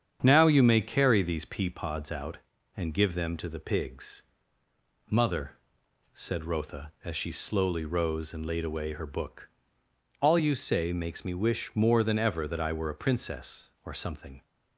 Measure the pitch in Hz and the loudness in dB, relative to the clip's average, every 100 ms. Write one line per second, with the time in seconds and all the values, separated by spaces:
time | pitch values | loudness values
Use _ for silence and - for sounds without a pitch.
0 | _ _ 127 147 160 143 123 113 101 - | _ _ 6 8 8 8 8 6 2 2
1 | 135 107 87 82 - - 92 - 80 78 | 4 4 2 -2 -6 -4 -4 -2 -6 -6
2 | 76 76 73 - _ _ _ - 87 78 | -6 -6 -6 -10 _ _ _ -6 -4 2
3 | 101 87 85 85 85 78 - 98 67 64 | 0 2 -4 -4 -6 -8 -2 -2 -2 -10
4 | - - _ _ _ _ _ _ _ _ | -14 -14 _ _ _ _ _ _ _ _
5 | _ 107 117 85 69 - _ _ _ _ | _ 0 2 -2 -6 -14 _ _ _ _
6 | _ - - 85 78 80 78 73 76 _ | _ -16 -8 -6 -2 -4 -4 -10 -12 _
7 | 90 78 87 - - 104 95 85 78 87 | -8 -6 -6 -6 -2 0 0 -2 -2 0
8 | 82 80 80 80 80 85 80 78 78 76 | 0 -2 -6 -6 -4 -4 -4 -4 -6 -6
9 | 76 78 73 - - _ _ _ _ _ | -6 -6 -6 -10 -20 _ _ _ _ _
10 | _ _ 147 175 151 135 - 98 82 87 | _ _ 2 4 2 -2 0 0 0 -2
11 | 85 - 95 90 113 113 - 107 110 117 | -4 -6 -6 -2 0 -2 -4 2 4 4
12 | 110 107 110 82 76 80 80 80 78 76 | 2 0 0 -2 -4 -2 -2 -2 -4 -2
13 | 139 123 - 67 - - - _ - 85 | -2 0 -2 -8 -10 -16 -20 _ -10 -8
14 | 90 73 71 65 _ _ _ | -6 -8 -14 -18 _ _ _